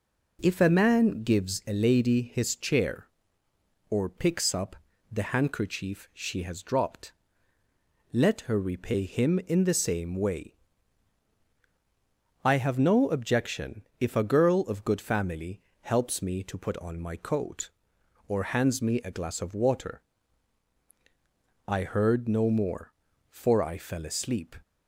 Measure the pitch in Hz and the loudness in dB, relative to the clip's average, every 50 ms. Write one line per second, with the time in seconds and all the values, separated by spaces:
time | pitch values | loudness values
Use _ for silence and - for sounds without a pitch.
0 | _ _ _ _ _ _ _ - - 180 180 - 180 165 170 180 208 233 233 233 | _ _ _ _ _ _ _ -2 -2 -2 2 4 4 6 6 6 6 6 6 6
1 | 233 214 - - 113 120 113 104 92 92 95 - _ - 104 101 110 117 127 127 | 4 4 2 0 0 2 2 2 2 0 -8 -8 _ -4 -2 2 4 4 4 4
2 | 117 120 120 123 120 117 - 123 117 - - _ - - 156 131 95 67 - - | 4 4 2 2 0 -2 -4 -4 -2 -2 -4 _ -4 0 2 2 2 0 -4 -8
3 | - _ _ _ _ _ _ _ _ _ _ _ _ _ _ _ _ _ 107 104 | -14 _ _ _ _ _ _ _ _ _ _ _ _ _ _ _ _ _ -2 -2
4 | 95 90 _ _ - 175 170 - - - - 92 98 - - - _ _ _ _ | -2 -4 _ _ -2 -2 0 0 -4 -2 -2 -2 -6 -6 -10 -20 _ _ _ _
5 | _ _ 107 110 104 - - 127 139 139 - - 107 95 - - - 95 101 - | _ _ -6 -6 -4 -2 0 0 0 0 0 -4 -4 -4 -4 -8 -6 -8 -8 -8
6 | - _ _ - - - - 95 90 90 85 85 - - 123 135 110 - - _ | -12 _ _ -12 -10 -6 -6 -6 -6 -6 -8 -12 -6 -2 0 0 0 0 -6 _
7 | - - _ _ _ _ _ _ _ _ _ _ _ _ _ _ _ _ _ _ | -20 -20 _ _ _ _ _ _ _ _ _ _ _ _ _ _ _ _ _ _
8 | _ _ - 117 143 202 220 - - - 110 104 95 92 90 90 - - 113 98 | _ _ 0 2 2 2 2 0 -4 -2 -2 -2 0 -2 -4 -6 -4 -4 -2 -2
9 | 95 87 - - 123 151 180 185 180 - 165 185 190 180 170 - - - 87 85 | -2 -4 -2 0 2 2 2 0 0 0 2 2 2 2 2 0 0 0 -2 -2
10 | 85 85 90 95 101 101 90 76 - - _ _ _ _ _ _ _ _ _ _ | -2 -4 -2 0 0 0 -2 -2 -8 -14 _ _ _ _ _ _ _ _ _ _
11 | _ _ _ _ _ _ _ _ _ _ _ _ _ _ _ _ _ _ _ _ | _ _ _ _ _ _ _ _ _ _ _ _ _ _ _ _ _ _ _ _
12 | _ _ _ _ _ _ _ _ _ 131 139 139 120 143 127 127 131 165 208 240 | _ _ _ _ _ _ _ _ _ 2 2 4 2 0 2 4 4 6 6 4
13 | 269 - 165 135 117 - 120 120 117 - - - 73 67 - 110 - _ _ _ | 4 2 0 -4 0 0 0 0 0 -2 -8 -8 -8 -10 -10 -14 -20 _ _ _
14 | 123 120 - 117 107 104 131 131 151 175 180 190 185 - 104 101 - 110 104 - | -4 0 0 -2 0 2 4 4 6 6 4 2 0 -2 -6 -4 0 -2 -2 -2
15 | - - 113 104 101 90 82 80 80 87 98 - _ _ _ _ _ - 120 120 | 0 -2 -2 0 0 -2 -4 -6 -8 -10 -12 -14 _ _ _ _ _ 0 0 0
16 | 123 - - - 98 92 90 95 98 - - 95 - 110 101 - 87 85 85 85 | 0 0 -6 -4 -4 -2 -4 -4 -6 -8 -12 -8 -6 -6 -6 -6 -8 -10 -10 -8
17 | 85 85 82 - - - 151 147 - - - - - - _ _ _ _ _ _ | -8 -8 -10 -10 -4 -4 -4 -2 -4 -6 -10 -12 -14 -14 _ _ _ _ _ _
18 | _ _ _ _ _ - 101 98 95 - - 123 131 135 120 - 117 113 117 120 | _ _ _ _ _ -4 -4 -2 -2 -2 0 2 2 2 2 2 0 0 0 -2
19 | - 95 92 - 85 82 - - 95 90 - 101 117 131 131 - - - - - | -4 -6 -8 -6 -6 -6 -6 -6 -8 -8 -4 0 0 0 0 0 -6 -12 -12 -12
20 | _ _ _ _ _ _ _ _ _ _ _ _ _ _ _ _ _ _ _ _ | _ _ _ _ _ _ _ _ _ _ _ _ _ _ _ _ _ _ _ _
21 | _ _ _ _ _ _ _ _ _ _ _ _ _ - 101 98 90 - - 104 | _ _ _ _ _ _ _ _ _ _ _ _ _ -4 -2 -2 -2 -2 0 2
22 | 104 110 117 123 120 117 107 110 110 113 113 110 104 90 82 - - _ _ _ | 2 4 2 2 0 0 0 2 2 2 2 2 0 0 -4 -6 -10 _ _ _
23 | _ _ _ _ _ _ _ - - 120 117 107 85 78 85 85 - - 92 85 | _ _ _ _ _ _ _ -2 2 4 4 4 2 0 -4 -10 -8 -8 -8 -8
24 | 80 73 - - - 123 127 101 80 _ - - _ _ _ _ _ | -6 -6 -6 -6 -4 -4 -4 -4 -4 _ -18 -20 _ _ _ _ _